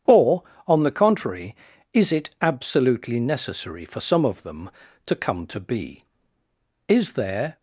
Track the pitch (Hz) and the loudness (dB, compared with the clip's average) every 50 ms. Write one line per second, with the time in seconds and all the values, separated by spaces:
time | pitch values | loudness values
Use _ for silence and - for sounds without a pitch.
0 | _ - 240 202 127 120 170 180 _ _ _ - _ - 165 156 151 143 139 - | _ 8 6 8 6 4 2 0 _ _ _ -16 _ 2 2 2 2 0 2 4
1 | 208 214 214 - - 117 92 90 87 101 - _ _ _ _ _ _ _ - 233 | 4 4 4 2 -2 -8 -8 -8 -12 -14 -16 _ _ _ _ _ _ _ 2 2
2 | 202 - 160 156 151 - _ _ - 165 143 123 - - - 156 127 131 123 113 | 2 4 0 -2 -4 -8 _ _ 0 0 0 -2 -10 -2 0 2 2 2 0 0
3 | - - 117 117 117 135 151 131 - - - - - 95 80 85 82 - - - | -6 -6 -4 -4 -2 -2 -4 -4 -6 -10 -10 -12 -12 -12 -12 -14 -16 -14 -12 -12
4 | - - 175 170 156 117 95 - _ - 78 78 87 - _ - - - _ _ | -2 0 0 2 2 0 -2 -6 _ -14 -12 -12 -14 -16 _ -20 -20 -20 _ _
5 | _ - - - - - 95 87 85 - - 107 95 - 123 110 82 64 69 - | _ -6 -6 -4 -2 -4 -4 -4 -8 -10 -10 -12 -6 -6 -6 -6 -6 -8 -12 -20
6 | _ _ _ _ _ _ _ _ _ _ _ _ _ _ _ _ _ - 202 247 | _ _ _ _ _ _ _ _ _ _ _ _ _ _ _ _ _ 2 2 2
7 | 214 - - 135 104 95 95 104 131 165 - _ | 2 -2 -4 -6 -6 -4 -4 -4 -4 -6 -6 _